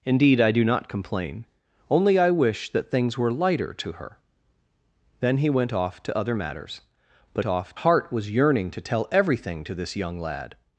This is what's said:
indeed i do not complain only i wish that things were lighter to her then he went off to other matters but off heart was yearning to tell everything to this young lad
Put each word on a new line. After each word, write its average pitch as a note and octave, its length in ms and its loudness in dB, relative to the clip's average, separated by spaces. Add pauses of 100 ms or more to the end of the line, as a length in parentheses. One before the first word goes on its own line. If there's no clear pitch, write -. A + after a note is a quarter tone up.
indeed C3 360 6
i A2 100 6
do A2+ 140 4
not A#2 240 0
complain F#2+ 560 -6 (440)
only F#3+ 280 4
i F3+ 140 4
wish C3 400 0
that - 180 -2
things B2 280 0
were A#2+ 140 0
lighter D#3 420 -2
to - 200 -8
her - 240 -14 (1000)
then B2+ 180 2
he D3+ 120 0
went B2+ 220 0
off F2+ 320 -2
to - 140 -4
other A2 180 -2
matters D#2 460 -8 (520)
but G#2 120 -2
off F#2 320 -4
heart E3 360 2
was G#2 180 -4
yearning A#2 420 2
to - 100 -10
tell A2+ 300 -4
everything B2 520 -2
to F#2+ 100 -10
this F2 220 -8
young F2 240 -6
lad C#2+ 360 -8 (220)